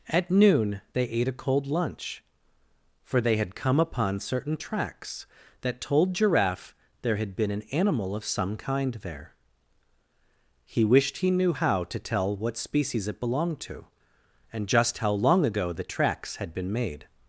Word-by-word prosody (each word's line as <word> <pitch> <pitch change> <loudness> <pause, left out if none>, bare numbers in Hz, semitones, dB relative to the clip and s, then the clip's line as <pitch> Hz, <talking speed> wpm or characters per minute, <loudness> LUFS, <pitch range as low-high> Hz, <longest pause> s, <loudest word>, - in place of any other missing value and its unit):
At 175 +2 +1
noon 170 - +5
they 125 -1 +1
ate 115 +2 -1
a 130 -1 -3
cold 140 0 0
lunch, 165 +2 -3 0.8
for 125 - +1
they 115 -2 +2
had 105 -2 -3
come 130 +3 +1
upon 100 -12 0
certain 140 +8 -3
tracks - - -6 0.3
that 125 0 -4
told 155 +6 +2
Giraffe 175 - +2 0.3
there 115 -4 0
had 105 -3 -4
been 105 -1 0
an 105 +1 -4
animal 135 - +1
of 110 0 -6
some 100 +4 -2
kind 135 -1 -2
there 80 -9 -11 1.3
he 115 - +1
wished 135 +5 +5
he 185 0 +1
knew 185 -1 +3
how 95 - +1
to 90 - -7
tell 100 +2 -1
what 115 +3 -4
species 115 -3 -1
it 105 - -6
belonged 145 +6 -1
to, - - -10 0.6
and 105 -2 -5
just 120 +2 +4
how 105 -3 0
long 155 - +4
ago 105 -8 -1
the - - -5
tracks - - -2
had 80 - -8
been 95 +2 -4
made. 110 - -4
120 Hz, 165 wpm, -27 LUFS, 105-145 Hz, 1.3 s, noon